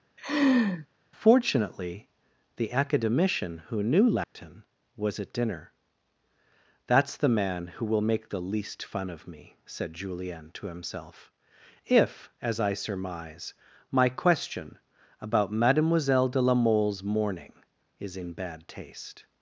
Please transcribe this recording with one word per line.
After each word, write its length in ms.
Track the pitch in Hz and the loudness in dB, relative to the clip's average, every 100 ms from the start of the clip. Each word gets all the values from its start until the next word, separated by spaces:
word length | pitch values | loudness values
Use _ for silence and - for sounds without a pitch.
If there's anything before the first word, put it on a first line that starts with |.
| _ - - 294 277 247 214 175 147 _ _ | _ -16 -4 2 4 6 2 -2 -8 _ _
Fortunately 920 | - 220 254 - 123 101 - 90 95 _ _ _ _ _ - | 4 6 6 6 0 0 -4 -8 -8 _ _ _ _ _ -6
the 140 | 110 | -2
academician 880 | 123 143 131 113 123 185 - 90 82 - | 0 0 0 2 2 0 -2 -6 -8 -6
who 140 | 110 | -4
knew 240 | 104 160 240 | 2 4 4
Latin 580 | 113 87 - 82 95 - _ _ | 2 -4 -10 -18 -20 -20 _ _
was 240 | - 104 101 | -4 -4 -4
at 140 | 98 | -6
dinner. 400 | 123 117 82 78 _ _ _ _ _ _ _ _ _ _ _ - | -2 -2 -4 -12 _ _ _ _ _ _ _ _ _ _ _ 2
"That's 300 | 123 143 - | 2 2 0
the 140 | 139 | 2
man 380 | 110 98 90 85 | 2 0 -4 -8
who 180 | - 107 | -6 -2
will 160 | 107 | 0
make 260 | 107 110 - | 2 -2 -2
the 140 | 95 | -6
least 420 | 90 107 101 - | -4 -4 -6 -12
fun 260 | - 98 92 | -8 -6 -6
of 160 | 82 | -10
me," 320 | - 76 - _ | -14 -16 -20 _
said 280 | - - 87 | -18 -8 -8
Julien 580 | 80 98 90 92 82 78 | -6 -8 -6 -6 -8 -12
to 120 | - 98 | -12 -10
himself," 640 | 85 87 87 80 - - _ _ _ - _ - | -10 -10 -10 -12 -20 -20 _ _ _ -20 _ 2
if, 420 | 247 127 - - _ | 4 4 -2 -20 _
as 180 | 123 110 | -4 0
I 140 | 104 | -2
surmise, 800 | 101 - 95 92 85 82 80 - - _ - _ | -2 -4 -6 -6 -8 -12 -14 -16 -18 _ -20 _
my 200 | 131 127 | 2 2
question 680 | 127 175 160 - - 78 - _ _ _ _ | 2 2 2 -2 -8 -10 -18 _ _ _ _
about 320 | 110 110 98 | 0 2 2
mademoiselle 760 | 107 120 139 160 165 139 131 127 | 2 4 4 2 2 4 2 2
de 120 | 131 | 2
la 140 | 127 | 2
Mole's 500 | 123 117 110 104 98 | 4 4 4 2 -2
mourning 480 | 98 107 107 90 76 _ _ _ _ _ | -2 0 0 -4 -10 _ _ _ _ _
is 160 | 101 92 | -10 -8
in 160 | 90 | -8
bad 340 | 85 90 82 82 | -8 -8 -10 -14
taste." 580 | - 78 - - - _ _ | -14 -14 -14 -16 -18 _ _